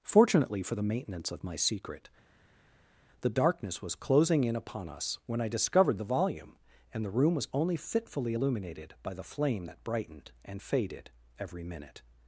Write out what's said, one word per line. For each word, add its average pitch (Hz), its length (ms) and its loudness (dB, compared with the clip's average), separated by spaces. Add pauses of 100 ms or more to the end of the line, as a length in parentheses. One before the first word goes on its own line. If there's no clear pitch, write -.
Fortunately 165 600 6
for - 100 -4
the 104 100 -2
maintenance 104 480 -4
of 87 120 -8
my 87 120 -6
secret, 80 540 -4 (1120)
the 120 100 2
darkness 127 500 0
was 90 140 -6
closing 151 480 4
in 117 140 0
upon 104 320 -8
us - 380 -8
when 117 140 -2
I 113 80 0
discovered 120 500 4
the 104 120 -6
volume, 123 480 -2 (340)
and 110 120 -2
the 98 80 -4
room 147 240 4
was 131 160 -2
only 165 240 0
fitfully 143 580 -2
illuminated 98 680 -2
by 95 100 -6
the 90 120 -10
flame 120 420 -2
that - 200 -12
brightened 110 480 -6 (140)
and 98 160 -8
faded 95 500 -2 (280)
every 87 260 -8
minute. 80 380 -10 (260)